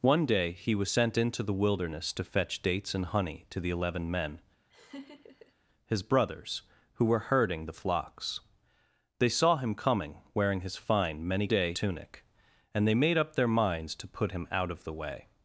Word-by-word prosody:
One 145 Hz, +6 st, +6 dB
day 95 Hz, -9 st, +2 dB
he 90 Hz, +6 st, -2 dB
was 100 Hz, -2 st, 0 dB
sent 115 Hz, -1 st, +3 dB
into 120 Hz, +1 st, +1 dB
the 100 Hz, -1 st, -2 dB
wilderness 90 Hz, -7 st, 0 dB
to -, -, -4 dB
fetch -, -, -1 dB
dates 95 Hz, +1 st, -1 dB
and 95 Hz, -1 st, -1 dB
honey 90 Hz, -4 st, -2 dB
to 95 Hz, -, -6 dB
the 90 Hz, 0 st, -2 dB
eleven 85 Hz, -1 st, -2 dB
men, 85 Hz, -3 st, -3 dB, 1.5 s
his 110 Hz, -3 st, -1 dB
brothers, 130 Hz, +7 st, 0 dB, 0.3 s
who 120 Hz, -, +3 dB
were 115 Hz, -1 st, +2 dB
herding 90 Hz, -12 st, +2 dB
the 80 Hz, -, -11 dB
flocks; -, -, -3 dB, 0.8 s
they 120 Hz, -, +5 dB
saw 165 Hz, +9 st, +5 dB
him 120 Hz, -7 st, -2 dB
coming, -, -, -1 dB
wearing 100 Hz, -2 st, +1 dB
his 95 Hz, 0 st, -6 dB
fine, 85 Hz, -7 st, 0 dB
many 95 Hz, +3 st, +1 dB
day 85 Hz, -3 st, +2 dB
tunic, 90 Hz, -3 st, -4 dB, 0.5 s
and 105 Hz, +1 st, +3 dB
they 110 Hz, -, +5 dB
made 155 Hz, +8 st, +5 dB
up 155 Hz, 0 st, +1 dB
their 130 Hz, -, +4 dB
minds 95 Hz, -9 st, +1 dB
to -, -, -11 dB
put -, -, -3 dB
him 90 Hz, -2 st, -6 dB
out 90 Hz, -2 st, 0 dB
of 85 Hz, -, -11 dB
the 80 Hz, -, -7 dB
way." 80 Hz, -1 st, -8 dB
100 Hz, 185 wpm, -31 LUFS, 85-115 Hz, 1.5 s, One